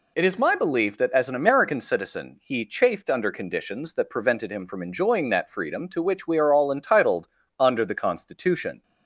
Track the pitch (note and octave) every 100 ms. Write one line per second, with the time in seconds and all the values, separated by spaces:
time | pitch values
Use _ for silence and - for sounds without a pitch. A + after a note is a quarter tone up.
0 | _ - F#3 F#3+ D4 G4 G3+ B2 G#2+ -
1 | B2+ C3 B2+ B2+ F3+ C4 F3 C#3 - A#2
2 | F#2+ F#2 C2+ C2 _ B2+ A2 - B3 G3+
3 | - C3 G#2 F2+ F#2 E2+ - G#2+ E3 -
4 | - B2 A2 A2+ A2 G2+ F#2 F#2+ F2 F2+
5 | G3+ A3+ C3 F#2 - - D#2 E2+ F3+ F3
6 | F3 F#3 - D#3+ D3 C#3+ C#3+ C#3 - A3
7 | B2+ F2 - _ _ - C3 A2+ G2+ G2+
8 | G2+ E2+ - - F#3 E3 - B1+ _ _